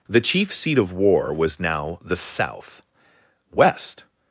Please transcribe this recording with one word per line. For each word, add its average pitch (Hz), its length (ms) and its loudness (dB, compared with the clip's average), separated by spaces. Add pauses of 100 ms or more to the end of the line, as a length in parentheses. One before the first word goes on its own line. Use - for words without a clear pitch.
The 113 140 4
chief 196 320 -2
seat 156 240 0
of 95 140 0
war 90 420 2
was 80 260 -2
now 80 440 -6
the 80 120 -2
South - 680 -8 (680)
west. - 520 2 (240)